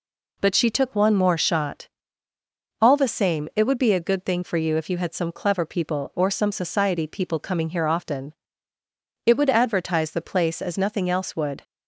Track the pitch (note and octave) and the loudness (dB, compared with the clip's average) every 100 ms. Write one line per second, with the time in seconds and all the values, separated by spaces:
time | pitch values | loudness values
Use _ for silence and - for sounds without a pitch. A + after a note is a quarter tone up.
0 | _ _ _ _ G3 - A#3 - C4 G#3 | _ _ _ _ 0 2 0 0 -2 2
1 | G#3+ G3+ F#3 E3 - D#3+ D3 D3 - _ | 2 4 2 2 0 -2 -2 -8 -20 _
2 | _ _ _ _ _ _ _ _ A#3 C#4+ | _ _ _ _ _ _ _ _ 4 4
3 | C4 - F#3+ D#3+ D3+ - A3 C4 A#3+ F#3 | 2 0 0 0 -2 0 0 2 2 2
4 | E3+ F#3+ - F3+ F3+ E3 D#3+ D#3 - F3 | 0 -2 0 -4 -2 -2 0 -2 -2 -4
5 | F3 - E3+ - G3+ G3 D#3+ F3+ D#3 D3 | -4 -4 -6 -2 -2 0 -2 -2 -2 -4
6 | C#3 - F#3+ - G#3 - F3+ - G3+ E3+ | -4 -2 -2 0 -2 -2 -4 0 0 -2
7 | D#3 - F#3 D#3+ - F3 D#3+ F3 D#3 E3+ | -4 -4 -4 -4 -2 -2 -2 -2 0 -2
8 | - C#3 C#3 _ _ _ _ _ _ _ | -2 -6 -6 _ _ _ _ _ _ _
9 | _ _ - A#3+ C#4 A3+ A#3+ G3 - E3+ | _ _ 2 4 4 2 2 0 0 -2
10 | D#3+ E3+ - F#3 E3 - F3 F3+ G3 - | 0 -4 -2 0 0 -2 -6 -2 -2 0
11 | F3+ F3+ F#3 - D3 C#3+ _ _ | 0 -2 -2 -4 -4 -4 _ _